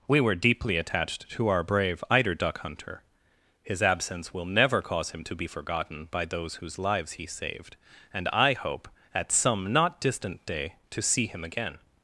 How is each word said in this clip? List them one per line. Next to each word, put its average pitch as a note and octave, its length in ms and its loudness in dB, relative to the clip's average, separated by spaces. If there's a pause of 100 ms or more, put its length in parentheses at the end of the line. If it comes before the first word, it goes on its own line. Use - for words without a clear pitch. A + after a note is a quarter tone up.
We D3 140 6
were A2 140 4
deeply F#2 420 4
attached - 540 -4
to A2+ 160 0
our F#2 140 4
brave F#2 480 0
eider A2 240 4
duck E2 260 -2
hunter. - 420 -10 (600)
His G2 200 -2
absence F2+ 520 2
will F2 120 -4
never G#2+ 360 4
cause E2 280 -2
him D#2+ 140 -10
to - 120 -6
be E2 100 -4
forgotten D#2 640 -6
by F2 140 -2
those E2 320 -6
whose E2+ 220 -12
lives F#2+ 340 -2
he E2 140 -12
saved, - 500 -10 (360)
and F2+ 200 -4
I B2+ 220 4
hope, - 340 -6 (260)
at F2+ 160 -2
some G2+ 420 2
not E3 280 4
distant - 460 -2
day, D#2 280 -4 (160)
to A2 120 -6
see A#2+ 240 2
him E2+ 180 -8
again. E2 340 -6 (260)